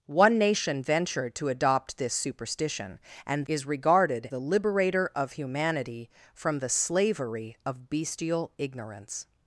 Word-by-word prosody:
One 200 +10 +7
nation 205 -10 +2
ventured 150 -5 0
to 150 - -3
adopt 130 0 +1
this 120 - -2
superstition, 115 - -3 0.3
and 140 +1 -2
is 150 -2 -2
regarded 150 -2 +3
the 130 - -6
liberator 185 +3 +2
of 135 -2 -2
humanity 135 -5 -3 0.2
from 155 -3 -2
the 130 -2 -5
slavery 130 - +1
of 125 -2 -7
bestial 165 +2 -2
ignorance. 110 -7 -8
145 Hz, 125 wpm, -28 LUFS, 125-165 Hz, 0.3 s, One